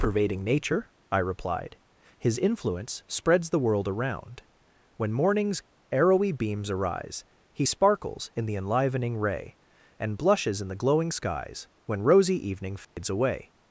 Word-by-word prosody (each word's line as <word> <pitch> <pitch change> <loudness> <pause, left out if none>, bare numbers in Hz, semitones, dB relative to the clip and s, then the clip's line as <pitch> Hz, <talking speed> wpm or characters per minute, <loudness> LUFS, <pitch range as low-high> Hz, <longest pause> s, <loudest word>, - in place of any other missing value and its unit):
Pervading 105 -4 +1
nature, 145 - 0 0.2
I 95 - +3
replied, 95 0 -4 0.4
His 120 0 0
influence 195 - -2
spreads 165 0 +2
the 170 - +3
world 105 -6 +1
around. 120 +3 -4 0.6
When 110 -1 -2
Morning's 200 - +2 0.3
arrowy 190 +3 +5
beams 105 - -4
arise, 95 -2 -4 0.3
He 140 - +1
sparkles 200 +8 +2
in 115 -1 -3
the 105 -1 -3
enlivening 120 +3 0
ray, 105 -2 -3 0.4
And 105 -1 -4
blushes 170 - +2
in 95 - -7
the 95 - -8
glowing 150 +9 +2
skies 165 - -5 0.2
When 105 -2 -3
rosy 190 - +7
evening 95 - -6
fades 90 - -7
away. - - -1
115 Hz, 140 wpm, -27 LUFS, 100-165 Hz, 0.6 s, rosy